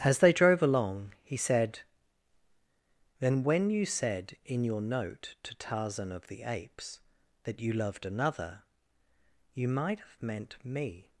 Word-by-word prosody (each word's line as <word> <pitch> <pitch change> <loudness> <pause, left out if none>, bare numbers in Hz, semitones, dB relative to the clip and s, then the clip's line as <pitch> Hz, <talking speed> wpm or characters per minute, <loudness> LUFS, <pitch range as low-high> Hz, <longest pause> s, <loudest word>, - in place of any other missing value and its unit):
As 135 -1 +6
they 175 +4 +10
drove 180 -1 +7
along, 100 -8 +2
he 130 +6 -6
said: 115 -2 +2 1.4
"Then 130 0 +2
when 165 +8 +3
you 210 -1 +1
said 105 - -2
in 125 -2 -2
your 110 -3 -1
note 120 +2 -5
to - - -9
Tarzan 105 -3 -5
of 90 -1 -10
the - - -13
Apes - - -8 0.4
that - - -7
you 115 0 -1
loved 105 -3 -3
another, 100 - -3 0.9
you 125 -1 -2
might 155 +12 -1
have - - -20
meant 105 -2 -7
me?" 125 -8 -7
120 Hz, 145 wpm, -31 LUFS, 105-140 Hz, 1.4 s, they